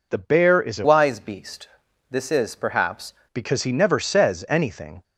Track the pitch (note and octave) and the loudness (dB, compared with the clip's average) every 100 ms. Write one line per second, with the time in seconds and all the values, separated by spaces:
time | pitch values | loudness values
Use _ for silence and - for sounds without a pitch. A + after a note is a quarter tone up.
0 | _ G#2 - D#3+ F3 F3+ - G#2+ G#2 D3+ | _ -8 2 4 6 4 0 -2 4 4
1 | D3 A2 - G2 - - - _ _ _ | 4 -2 -10 -12 -14 -18 -20 _ _ _
2 | _ B2+ - D3+ G#2+ - A2+ A2 F2 F#2+ | _ -8 -2 -2 -2 -4 -4 0 -2 -4
3 | - _ _ - - B2+ C3 B2+ G3 C3 | -16 _ _ -10 -4 -2 -2 0 2 2
4 | - G3 C#3+ F2 F#2+ E3 C#3 - D#2 E2 | 2 2 2 -2 -2 -2 -2 -6 -16 -16
5 | _ | _